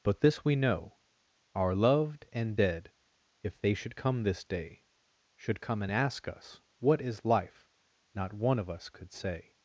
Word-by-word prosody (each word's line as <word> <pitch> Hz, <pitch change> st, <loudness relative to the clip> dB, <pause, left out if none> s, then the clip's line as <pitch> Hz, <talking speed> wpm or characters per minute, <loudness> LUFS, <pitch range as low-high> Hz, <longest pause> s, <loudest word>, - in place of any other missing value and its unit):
But 100 Hz, -1 st, +1 dB
this 150 Hz, 0 st, +6 dB
we 145 Hz, -1 st, +4 dB
know: 130 Hz, -4 st, +1 dB, 0.6 s
Our 95 Hz, -1 st, +1 dB
loved 145 Hz, +8 st, +4 dB
and 115 Hz, -2 st, -3 dB
dead, 90 Hz, -6 st, +2 dB, 0.5 s
if -, -, -6 dB
they 100 Hz, +1 st, +3 dB
should 115 Hz, +5 st, -7 dB
come 130 Hz, -4 st, 0 dB
this 95 Hz, -3 st, 0 dB
day -, -, -7 dB, 0.5 s
Should -, -, -3 dB
come 115 Hz, -3 st, -3 dB
and 100 Hz, 0 st, -3 dB
ask 130 Hz, +3 st, 0 dB
us, -, -, -12 dB, 0.2 s
"What 145 Hz, +3 st, +4 dB
is 115 Hz, -6 st, -6 dB
life?" 110 Hz, -5 st, +1 dB, 0.5 s
not 95 Hz, +1 st, -5 dB
one 120 Hz, +4 st, +2 dB
of 95 Hz, -3 st, -6 dB
us 85 Hz, -, -9 dB
could -, -, -19 dB
say. -, -, -7 dB
115 Hz, 175 wpm, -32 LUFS, 100-130 Hz, 0.6 s, this